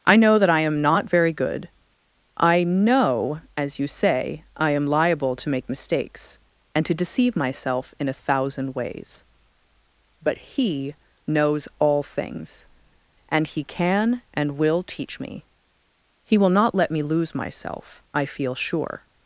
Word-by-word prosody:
I 185 - +9
know 215 -1 +8
that 195 -3 +5
I 160 -1 +5
am 155 -1 0
not 145 - +3
very 170 -2 +4
good. - - -4 0.7
I 170 +1 +5
know, 190 - +2
as 140 -1 -4
you 140 - -2
say, 145 +2 -1
I 155 -1 +2
am 145 0 +1
liable 150 -3 +2
to 130 +3 -7
make 130 -2 -3
mistakes, 130 - -5 0.3
and 155 +1 +1
to 175 - 0
deceive 235 +9 +1
myself 130 -4 -3
in 140 -2 -2
a 135 - -6
thousand 135 -1 -2
ways; 125 -2 -8 1.0
but - - -1
He 150 - -3 0.3
knows 150 -1 +1
all 145 -1 +3
things, - - -9 0.6
and 155 0 +2
he 155 0 -6
can 205 - 0
and 145 -1 -2
will 155 +3 +2
teach 185 - -9
me; - - -11 0.8
he 220 - +3
will 200 -3 +6
not 205 +5 +4
let 185 -2 +2
me 155 -1 -2
lose 160 +2 -1
myself, - - -9
I 145 -1 0
feel 140 -3 -5
sure." - - -4
155 Hz, 155 wpm, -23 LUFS, 140-175 Hz, 1.0 s, I